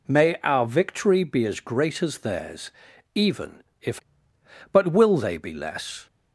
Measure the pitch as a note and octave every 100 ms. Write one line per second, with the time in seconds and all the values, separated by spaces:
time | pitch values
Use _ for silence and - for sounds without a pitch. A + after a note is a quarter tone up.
0 | - C#3 D#3+ E3+ D3 C3+ A#2 C3 F#3 -
1 | G#3 F#3 F3 C3 A2 F#2+ - A#2+ D#3+ -
2 | E3 - A2 F2 D#2 D#2 - _ - -
3 | _ G#3 G#3 - D2 - _ _ - -
4 | _ _ _ _ _ - - G3 F3+ F3
5 | A3+ F3 G#2 E2+ E2 D#2 D#2 - - -
6 | - _ _